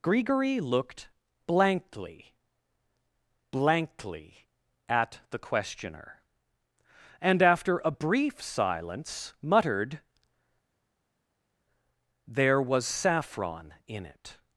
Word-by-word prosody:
Grigory 265 +7 +1
looked 125 - -3 0.4
blankly 185 +1 0 1.2
blankly 155 +3 -2 0.4
at 115 -1 0
the - - -8
questioner, - - -7 1.0
and 185 +1 +4
after 175 0 +5
a 160 - +1
brief 230 - -1
silence 85 0 -5
muttered, 120 +11 +1 2.3
"There 135 +2 +3
was 130 -1 0
saffron 100 - -2
in 105 -6 -11
it." - - -20
145 Hz, 75 wpm, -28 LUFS, 115-185 Hz, 2.3 s, after